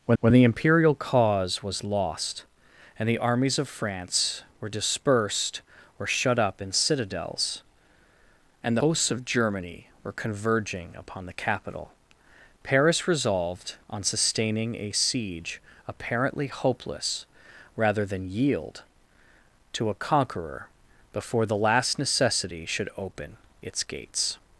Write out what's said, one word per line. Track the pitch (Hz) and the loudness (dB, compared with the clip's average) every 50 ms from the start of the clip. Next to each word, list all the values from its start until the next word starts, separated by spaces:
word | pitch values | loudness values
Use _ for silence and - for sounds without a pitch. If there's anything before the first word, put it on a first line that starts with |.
| _ | _
When | - 117 - | 4 2 6
when | - 113 | 8 8
the | 117 127 127 | 10 10 10
imperial | 120 113 - - 160 160 170 160 156 139 | 8 6 4 2 4 4 6 6 4 4
cause | - - - - 127 117 107 104 98 92 90 - - | 2 -2 2 4 4 4 6 4 2 0 -2 -4 -6
was | - 101 92 - - | -6 -6 -6 -6 -4
lost, | 101 104 101 95 82 80 - - - - - - _ _ _ _ - _ - - - _ | -2 0 0 0 -2 -2 -4 -6 -8 -8 -12 -16 _ _ _ _ -20 _ -20 -20 -20 _
and | - 113 | -2 0
the | 113 117 | 0 2
armies | 113 113 120 120 123 131 135 127 | 2 2 2 2 4 2 2 2
of | - 143 | 0 -2
France | - - - - 107 95 92 90 90 - - - - - - - - _ _ | -4 -6 -6 -6 -6 -6 -6 -8 -4 -2 0 0 -2 -4 -8 -14 -20 _ _
were | 107 107 | -12 -8
dispersed | 101 107 - - - - _ 147 131 117 107 98 - - - - - - _ _ - - - - _ _ | -6 -4 -2 -2 -4 0 _ 4 4 4 4 0 -2 -4 -4 -4 -6 -10 _ _ -20 -20 -20 -20 _ _
or | 101 | -6
shut | - - - - 131 123 120 | -4 -2 0 2 2 2 4
up | 107 98 - - | 2 0 0 -6
in | 98 95 | -10 -4
citadels, | 98 - - - 160 135 113 98 104 85 80 - - - - - - - _ _ _ _ _ _ _ _ _ _ _ _ _ _ _ _ _ _ _ _ - | -2 0 2 2 0 0 -2 -4 -6 -8 -8 -8 -4 -4 -4 -4 -4 -10 _ _ _ _ _ _ _ _ _ _ _ _ _ _ _ _ _ _ _ _ -2
and | 120 117 117 | 0 2 4
hosts | 127 156 165 - - - | 4 2 2 2 0 0
of | 117 113 123 | -2 -4 -4
Germany | - - 123 117 110 101 95 87 87 82 82 - - _ _ - | -2 0 2 2 2 0 -2 -6 -8 -12 -14 -18 -20 _ _ -12
were | 101 | -10
converging | - - - 113 107 101 104 113 113 113 104 - - 92 85 85 85 | -10 -6 -6 -6 -6 -2 0 0 0 0 0 -4 -8 -10 -10 -12 -14
upon | - - - - 98 92 | -16 -16 -14 -14 -12 -12
the | 90 - | -12 -12
capital, | - - 113 104 98 _ - 92 85 78 - - _ _ _ _ _ _ _ - - - - _ _ _ | -4 -2 -2 -2 -2 _ -10 -10 -10 -12 -14 -18 _ _ _ _ _ _ _ -20 -20 -20 -20 _ _ _
Paris | - 135 135 143 165 165 - - | 2 4 6 6 4 4 2 0
resolved | - - 143 - 113 98 90 85 87 90 - - - - - _ - | 0 0 2 2 2 2 2 0 -2 -4 -8 -10 -14 -14 -14 _ -10
on | - 104 95 | -8 -4 -4
sustaining | - - 107 - - - - 113 110 107 110 113 117 113 | -4 0 0 0 0 2 0 0 0 0 -2 -2 -4 -6
a | - 104 104 | -6 -8 -4
siege | 98 - - - - 127 110 98 87 82 82 - - - _ - - - _ | -2 0 0 0 0 -2 -4 -4 -8 -8 -10 -10 -12 -14 _ -20 -20 -16 _
apparently | - - _ - - 127 117 131 139 - 143 147 | -14 -12 _ -6 -4 0 0 0 0 -2 -4 -6
hopeless | 127 - - - 131 120 - - 71 71 - - - - - - _ _ - - - - - - - _ | -6 -6 0 0 0 0 0 -6 -10 -10 -6 -6 -6 -6 -6 -10 _ _ -20 -20 -20 -20 -20 -20 -14 _
rather | - 110 107 101 107 104 | 0 2 2 2 2 0
than | 95 101 92 95 | -2 -4 -6 -6
yield | 92 92 110 135 143 117 82 76 - - - - _ _ _ _ _ _ _ _ _ _ _ _ _ _ _ _ _ - | -4 -2 0 2 2 2 0 -2 -8 -14 -16 -20 _ _ _ _ _ _ _ _ _ _ _ _ _ _ _ _ _ -4
to | - 117 107 | -2 -2 -2
a | 98 | -2
conqueror | _ - - 156 147 131 - - 98 82 78 67 60 - - _ _ - _ _ _ - _ - | _ 0 2 2 2 2 0 -4 -8 -8 -8 -10 -12 -14 -16 _ _ -20 _ _ _ -20 _ -8
before | 104 - - - 117 113 | -8 -6 0 0 0 2
the | 104 110 | 2 2
last | 101 107 107 113 123 123 - - - | 2 4 4 4 4 2 0 -2 -2
necessity | 143 - - - 139 113 - - - 90 87 82 82 | -2 -2 2 2 2 2 2 0 -4 -6 -10 -10 -8
should | - - - 104 - - | -6 -4 -4 -4 -6 -6
open | - 98 90 - - 80 - 110 - - _ _ _ | -8 -8 -8 -8 -12 -14 -14 -14 -20 -20 _ _ _
its | - - - - - | -14 -8 -8 -8 -8
gates. | - - 69 - - - - - - - - _ _ _ | -6 -8 -12 -12 -8 -4 -4 -4 -4 -4 -8 _ _ _